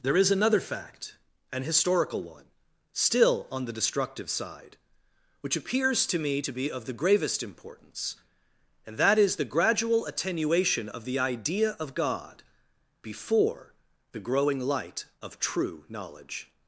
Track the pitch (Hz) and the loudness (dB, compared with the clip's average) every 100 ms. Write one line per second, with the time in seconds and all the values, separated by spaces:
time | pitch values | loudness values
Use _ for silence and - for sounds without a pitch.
0 | 131 170 190 196 214 202 - 104 - - | 2 4 4 4 4 4 2 -8 -8 -14
1 | - - _ _ _ 131 131 156 180 180 | -16 -16 _ _ _ -6 2 2 4 2
2 | 143 110 85 76 - _ _ _ _ - | 2 -2 -6 -14 -20 _ _ _ _ -2
3 | - 240 202 113 - 131 123 113 - 139 | 0 6 6 4 -2 -4 -4 -2 -2 0
4 | 131 - 90 - 95 76 71 - _ _ | -2 -6 -6 -6 -6 -10 -18 -20 _ _
5 | _ _ _ _ 135 151 - 262 269 233 | _ _ _ _ -4 -4 0 0 2 2
6 | - 170 151 139 143 127 139 131 113 117 | 0 0 0 -2 -2 -4 -4 -4 -6 -2
7 | 170 202 147 - 110 85 90 73 78 - | 0 2 0 -2 -6 -10 -16 -16 -16 -8
8 | - - _ _ _ _ _ _ - 110 | -8 -10 _ _ _ _ _ _ -12 2
9 | 175 214 202 - 127 139 190 226 226 226 | 4 6 4 4 0 2 2 2 2 0
10 | 156 - 190 170 151 170 185 - 104 117 | 0 -4 -4 0 2 4 2 -2 -4 -6
11 | 113 131 131 120 101 190 214 - 147 165 | -4 0 0 -2 -2 0 0 -2 -6 -2
12 | 139 101 76 - _ _ _ _ _ _ | 0 -2 -6 -20 _ _ _ _ _ _
13 | 110 - - 220 139 71 - _ _ _ | -12 -12 0 4 4 0 -14 _ _ _
14 | _ 113 98 135 143 139 127 135 87 - | _ -8 0 2 2 2 0 -2 -4 -10
15 | - _ 101 - - 175 120 80 - 107 | -12 _ -14 -6 -4 0 -2 -4 -10 -10
16 | 90 73 71 - - _ | -8 -12 -12 -12 -12 _